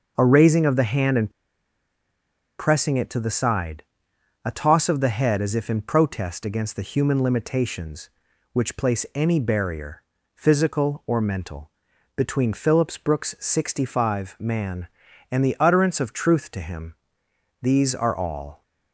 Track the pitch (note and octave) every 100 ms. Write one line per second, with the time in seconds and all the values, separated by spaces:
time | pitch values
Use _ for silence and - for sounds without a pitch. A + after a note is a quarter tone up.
0 | _ - B2+ C#3 D#3+ D#3+ D3+ C3 A2+ C#3
1 | C3+ B2+ G#2+ _ _ _ _ _ _ _
2 | _ _ _ _ _ - - D3+ - C3
3 | - B2 A2+ - B2 G#2 E2 D#2+ _ _
4 | _ _ _ _ A2+ - D#3 D#3+ - D3
5 | C3 G#2+ C3 G2+ G2+ A2+ A2 A2 - D#3
6 | D#3+ - F2+ - G#2 G#2+ A2 - G2 C#3
7 | C#3+ C3+ B2+ B2 - C3 A#2+ - D#2+ D2+
8 | - _ _ _ _ B2 A2+ - C3 A#2
9 | - C#3 D#3+ E3+ A2+ G#2+ F#2 D#2+ D2 -
10 | _ _ _ _ D3 C#3+ D#3 - C#3+ C#3+
11 | - A#2+ G#2 F#2+ F2 C#2+ D2+ _ _ _
12 | _ - C3 - A#2+ G#2 D#3 D#3+ E3 -
13 | - D3+ - - - - - - C3 B2+
14 | A2+ G2+ F#2+ - A2+ A2+ G2+ F2+ E2+ _
15 | _ - _ C3 C3+ - D#3+ F3+ F#3 -
16 | B2+ - E3 E3 - F#2+ E2 E2 E2 -
17 | _ _ _ _ _ _ B2 C#3 C3+ C3
18 | A#2 - F2 D2 C#2+ D2 _ _ _